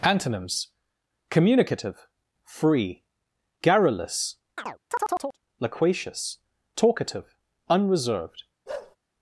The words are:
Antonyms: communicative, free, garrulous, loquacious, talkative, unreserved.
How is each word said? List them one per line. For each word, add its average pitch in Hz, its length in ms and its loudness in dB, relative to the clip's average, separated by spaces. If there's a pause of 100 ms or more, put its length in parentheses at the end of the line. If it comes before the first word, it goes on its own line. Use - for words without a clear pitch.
Antonyms: 117 640 -2 (600)
communicative, 180 760 2 (360)
free, 127 600 0 (580)
garrulous, 160 760 2 (1200)
loquacious, - 800 -2 (380)
talkative, - 580 0 (340)
unreserved. 160 800 0 (760)